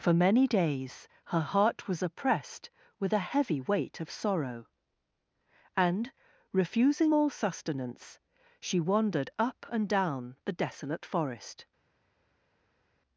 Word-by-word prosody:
For 170 -2 +4
many 200 +10 +6
days 150 - -1 0.2
her 165 -3 -1
heart 205 +3 +3
was 185 -4 -2
oppressed 260 - -2 0.3
with 195 0 -1
a 195 -4 +1
heavy 250 - +1
weight 200 +10 -1
of 165 - -7
sorrow; 140 - -3 1.1
and, 190 +7 +2 0.4
refusing 260 - +4
all 300 -1 +5
sustenance, 160 - -5 0.4
she 185 - 0
wandered 190 -4 +1
up 230 +3 -1
and 215 -4 -1
down 140 -11 0
the 200 - -2
desolate 160 -2 -5
forest. 135 - -4
185 Hz, 115 wpm, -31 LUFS, 155-220 Hz, 1.1 s, many